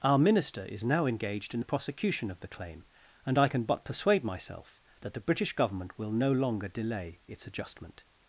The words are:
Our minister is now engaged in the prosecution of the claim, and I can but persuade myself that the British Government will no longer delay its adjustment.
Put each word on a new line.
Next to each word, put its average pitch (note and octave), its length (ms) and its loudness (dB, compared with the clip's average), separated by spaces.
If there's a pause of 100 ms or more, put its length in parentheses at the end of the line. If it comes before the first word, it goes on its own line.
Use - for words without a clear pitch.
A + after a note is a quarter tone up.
Our C#3 140 6
minister D#3+ 480 4
is G2+ 180 -8
now D3 220 2
engaged G#2 480 -2
in A#2+ 60 -2
the A#2 80 -2
prosecution - 680 -2
of F#2 120 -8
the - 60 -10
claim, E2 380 -12 (400)
and C3 120 2
I C#3 100 6
can C3 180 2
but A2+ 220 0
persuade F#3 400 2
myself - 560 -8 (220)
that G2+ 100 -8
the A#2 80 -8
British E3 320 0
Government F#2+ 440 -2
will G#2+ 140 -6
no B2+ 220 2
longer A#2+ 340 0
delay G2+ 640 -6
its - 180 -12
adjustment. - 560 -10 (260)